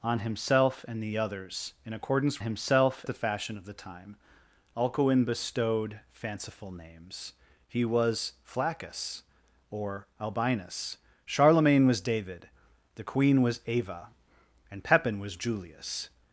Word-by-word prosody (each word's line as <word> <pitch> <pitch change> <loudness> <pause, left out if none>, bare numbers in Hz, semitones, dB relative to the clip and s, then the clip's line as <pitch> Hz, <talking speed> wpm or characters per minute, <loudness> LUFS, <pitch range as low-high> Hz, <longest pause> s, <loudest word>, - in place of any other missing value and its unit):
On 115 +1 0
himself 130 +5 +2
and 115 -2 -7
the 110 0 -4
others, 100 -4 -5
in 110 - -9
accordance 135 +5 -1
himself 130 +4 +2
the - - -4
fashion 105 -1 -4
of 95 - -19
the 105 - -12
time, 95 +1 -16 0.6
Alcuin 125 +1 +3
bestowed 115 -2 -2
fanciful 105 -2 -9
names. 85 +1 -12 0.4
He 120 0 -1
was 115 -1 +1
Flaccus - - -5 0.5
or 100 -1 -7
Albinus, 110 -2 -3 0.3
Charlemagne 145 -2 +7
was 120 -5 +3
David, 95 -4 -4 0.5
the - - -12
queen 135 0 +4
was 120 -1 0
Ava, 115 -8 -4 0.6
and 100 -1 -13
Pepin 130 -10 +4
was 100 -2 -8
Julius. 95 -5 -5
115 Hz, 120 wpm, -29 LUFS, 100-125 Hz, 0.6 s, Charlemagne